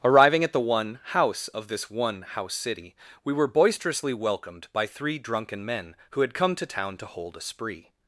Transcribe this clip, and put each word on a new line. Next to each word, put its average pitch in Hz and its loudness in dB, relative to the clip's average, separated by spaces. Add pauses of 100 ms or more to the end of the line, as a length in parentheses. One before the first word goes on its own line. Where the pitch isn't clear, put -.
Arriving 139 8
at 160 -2
the 135 0
one 113 -2
house 147 0
of 110 -10
this 104 -8
one 107 -4
house 95 -8
city, 95 -8 (300)
we 143 -2
were 143 2
boisterously 156 2
welcomed 101 -4
by 107 0
three 151 -6
drunken 110 -6
men 104 -8 (180)
who 139 -2
had 127 2
come 185 0
to 175 -6
town 98 -6
to - -14
hold 87 -10
a 85 -14
spree. 95 -10 (160)